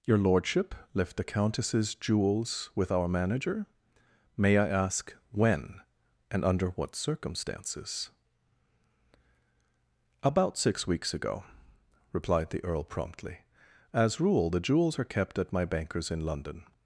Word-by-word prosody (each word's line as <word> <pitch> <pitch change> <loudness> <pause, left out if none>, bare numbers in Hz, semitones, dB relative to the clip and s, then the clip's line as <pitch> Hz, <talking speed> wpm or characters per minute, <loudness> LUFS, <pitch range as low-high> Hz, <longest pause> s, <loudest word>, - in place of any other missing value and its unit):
Your 110 -3 +7
lordship 100 - +3 0.2
left 90 -1 -1
the - - -1
Countess's 110 +1 0
jewels 110 +1 +1
with 95 -1 -1
our 90 -2 +2
manager? 125 - -1 0.7
May 100 0 +6
I 105 0 +5
ask 95 -1 0 0.2
when 110 +1 +2 0.5
and - - -1
under 90 0 +2
what 90 - -6
circumstances?" 150 +1 -4 2.1
"About 185 +7 +3
six - - +2
weeks - - 0
ago," - - -4 0.7
replied 80 -2 0
the - - -5
Earl 85 -4 -2
promptly. - - -9 0.5
"As 115 -1 +3
rule 175 - +4
the 90 +1 +1
jewels 155 - +3
are 130 - -1
kept 95 -3 -2
at 95 0 -2
my 90 -1 +1
bankers 80 0 -3
in 80 -1 -3
London. 80 -3 -6
100 Hz, 130 wpm, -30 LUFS, 90-115 Hz, 2.1 s, Your